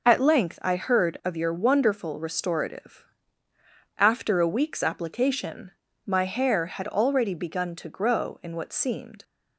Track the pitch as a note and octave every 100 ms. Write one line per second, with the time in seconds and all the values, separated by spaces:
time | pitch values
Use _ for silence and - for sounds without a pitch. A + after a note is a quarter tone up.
0 | B3 A3 C#4 D#4 F3 - - F3+ - A#3+
1 | E3+ E3 F#3 E3 E3 E3+ A3 C#4+ B3 G3+
2 | D#3+ D3+ D#3+ - F#3 D#3+ G#2+ - - -
3 | _ _ _ _ _ _ _ _ _ -
4 | G#3 A#3 - F#3 E3+ G3+ D4+ - D#3 -
5 | E3 - C4+ C4 G#3+ - F#3 _ _ _
6 | - F#3 F#3 G#3+ C4 F#3+ E3+ - F#3+ -
7 | B3 C#4 A3 E3 E3 F#3 F3 E3+ - -
8 | G#3+ G#3+ B2+ - E3+ E3 - - C4 F3+
9 | - - - _ _